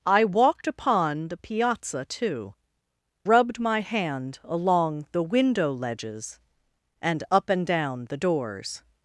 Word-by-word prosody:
I 200 Hz, +4 st, +6 dB
walked 245 Hz, -, +3 dB
upon 165 Hz, -, +1 dB
the 175 Hz, +1 st, -9 dB
piazza 225 Hz, -, -2 dB
too, 115 Hz, -, -5 dB, 0.7 s
rubbed 235 Hz, +1 st, +5 dB
my 220 Hz, -2 st, +1 dB
hand 150 Hz, -, -4 dB
along 170 Hz, -3 st, +1 dB
the 175 Hz, -1 st, 0 dB
window 225 Hz, -, +2 dB
ledges 110 Hz, -4 st, -8 dB, 0.6 s
and 165 Hz, -3 st, -1 dB
up 195 Hz, +1 st, +4 dB
and 180 Hz, -2 st, +1 dB
down 145 Hz, -9 st, -1 dB
the 140 Hz, +3 st, -8 dB
doors. 130 Hz, -, -3 dB
170 Hz, 125 wpm, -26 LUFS, 140-220 Hz, 0.7 s, I